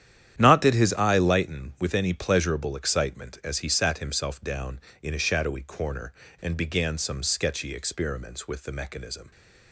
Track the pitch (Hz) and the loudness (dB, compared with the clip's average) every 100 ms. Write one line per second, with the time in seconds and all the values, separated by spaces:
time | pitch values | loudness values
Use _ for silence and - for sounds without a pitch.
0 | _ _ _ - 120 156 139 117 107 98 | _ _ _ 6 8 8 6 6 4 4
1 | 104 98 90 92 - 76 67 - 87 101 | 4 6 6 4 2 -6 -10 -4 -2 0
2 | 95 85 - 95 85 76 71 69 - 85 | 0 -2 2 2 4 -2 -4 -4 -2 0
3 | 71 64 62 - 73 71 82 - 87 78 | 0 -4 -16 -10 -8 -6 -2 0 0 -2
4 | 69 - 71 71 - 67 65 65 - - | -4 -4 -6 -6 -6 -6 -6 -10 -16 -12
5 | 76 76 - 82 76 67 67 - 78 65 | -6 -2 0 0 -2 -4 -10 -6 -4 -4
6 | 58 _ - - - 82 80 87 82 78 | -10 _ -20 -8 -6 -4 -2 0 0 -2
7 | - 69 65 - 80 - 71 62 - - | -6 -4 -4 -2 -2 -4 -8 -8 -8 -4
8 | 78 65 58 64 - 67 - 69 67 - | -4 -4 -10 -12 -10 -10 -8 -8 -10 -12
9 | 62 - 57 _ _ _ - | -12 -14 -14 _ _ _ -20